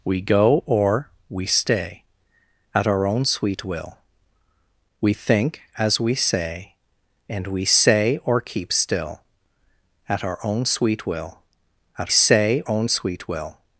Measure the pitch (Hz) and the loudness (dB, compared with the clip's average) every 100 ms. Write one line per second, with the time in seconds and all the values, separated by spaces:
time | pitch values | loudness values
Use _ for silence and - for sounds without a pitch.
0 | - 95 98 101 110 151 - 110 101 113 | -2 -4 2 6 6 4 2 2 4 2
1 | 147 _ _ 95 95 - - 107 87 92 | -2 _ _ -8 -2 -2 2 -2 -2 -12
2 | _ _ _ _ _ _ _ 101 104 98 | _ _ _ _ _ _ _ 0 2 2
3 | 98 113 135 - 104 95 95 82 80 - | 0 0 -2 -2 -4 -4 -6 -8 -8 -18
4 | _ _ _ _ _ _ _ _ _ _ | _ _ _ _ _ _ _ _ _ _
5 | 104 101 - 110 131 - - - 110 - | 0 0 2 2 2 -4 -20 -4 -2 0
6 | 117 131 - 95 82 85 92 _ _ _ | -2 0 -2 -2 -4 -8 -14 _ _ _
7 | _ _ - 104 95 95 98 - - 107 | _ _ -10 -8 -4 -4 0 2 4 4
8 | 110 151 - 120 - - 87 - - 92 | 2 -2 0 -2 -2 -8 -4 -4 -2 -4
9 | 78 80 _ _ _ _ _ _ _ _ | -4 -12 _ _ _ _ _ _ _ _
10 | - 101 98 92 104 107 127 - 113 107 | -6 -4 -4 -6 -4 -2 -2 0 0 0
11 | - 82 80 - _ _ _ _ _ - | -4 -6 -8 -14 _ _ _ _ _ -10
12 | 92 - - 110 107 131 175 110 117 - | -2 0 4 4 4 0 0 -2 0 -2
13 | 98 90 - 82 78 - _ | -4 -6 -8 -8 -8 -12 _